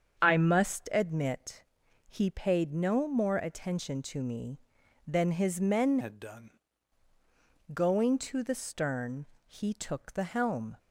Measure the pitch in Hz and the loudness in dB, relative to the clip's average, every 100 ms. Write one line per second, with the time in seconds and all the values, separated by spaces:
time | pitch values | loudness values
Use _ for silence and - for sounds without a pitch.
0 | _ _ 175 165 165 175 196 - - 214 | _ _ 4 6 6 6 2 -4 -2 -2
1 | 180 160 135 123 - - _ _ _ _ | 0 -2 -2 -4 -10 -20 _ _ _ _
2 | - - 190 - 196 175 160 151 180 233 | -20 -2 -2 0 0 2 2 0 2 2
3 | 302 262 196 196 165 - 190 175 - 135 | 2 0 2 0 -4 -8 -6 -4 -4 -6
4 | - 147 127 117 120 135 _ _ _ _ | -6 -6 -4 -6 -8 -12 _ _ _ _
5 | - 170 175 170 196 175 196 208 269 269 | -2 2 2 2 0 2 2 4 4 2
6 | 117 104 107 110 113 _ _ _ _ _ | -2 -8 -14 -14 -20 _ _ _ _ _
7 | _ _ _ _ _ _ - 147 175 196 | _ _ _ _ _ _ -12 0 2 4
8 | 233 262 - 269 240 254 - - 147 127 | 4 2 0 -4 -2 -4 -6 -4 -2 -2
9 | 123 135 147 - _ - 208 208 - 156 | -4 -6 -10 -18 _ -6 -6 -4 -6 -8
10 | - - 185 233 240 139 110 - _ | -6 -6 -4 -2 -2 -2 -6 -12 _